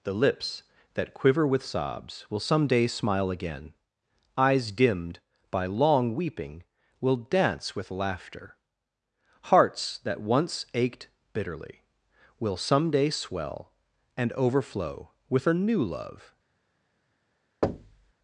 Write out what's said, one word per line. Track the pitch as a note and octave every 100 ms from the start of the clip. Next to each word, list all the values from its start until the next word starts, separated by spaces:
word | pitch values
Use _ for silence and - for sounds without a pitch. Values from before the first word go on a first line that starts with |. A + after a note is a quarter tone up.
The | -
lips | G2 C3 - - - _ _ _
that | - F#2
quiver | - C3+ C#3+
with | D3 C3
sobs | - F#2 C#2+ A#1 A1+ - -
will | A2
some | - D#3
day | C#3+ B2 A#2
smile | - A2+ G2 F#2+
again, | F2+ F2 C#2+ D2+ _ _ _ _ _ _
eyes | - C3 C3+ A2+
dimmed | G2 B2+ F#2 E2+ F2 _ _ _
by | F#2+ F#2
long | G#2 D3+ C#3 B2
weeping | A#2 F3 - C#2+ D#2 - _ _ _
will | C3 C3
dance | A2+ F#3 D3 D2+ -
with | G#2 F#2+
laughter, | F#2 G2 F2+ - - F#2 - _ _ _ _ _ _ _ _
hearts | - F#3 G#2+ - - -
that | A2 -
once | G#2 B2 E3+ - -
ached | B2 B2 - - _ _
bitterly | A2 F2+ D#2 - - _ _ _ _ _ _
will | A2 F#2
some | - C#3+ E3
day | C#3+ D3
swell | - - F2+ C#2+ - - _ _ _ _ -
and | A#2+
overflow | - B2+ C3+ - G#2 D#2+ C#2 - _ _
with | B2+
a | -
new | E3+ G3+ A3+
love. | G#3 C2 G1+ - - _ _ _ _ _ _ _ _ _ _ _ _ _ - - - _ _ _